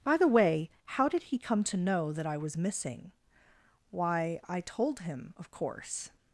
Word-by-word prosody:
"By 300 +3 +5
the 360 - +7
way, 165 - +5 0.3
how 265 0 +6
did 340 +3 0
he 265 - -2
come 225 -3 +1
to 205 - 0
know 180 -4 +1
that 160 +1 -4
I 150 -1 -2
was 155 +1 -5
missing?" 185 - -3 0.8
"Why 170 -1 0
I 180 0 -3
told 255 - -2
him, 165 -1 -9
of 175 - -15
course. - - -6
180 Hz, 180 wpm, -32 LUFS, 160-230 Hz, 0.8 s, the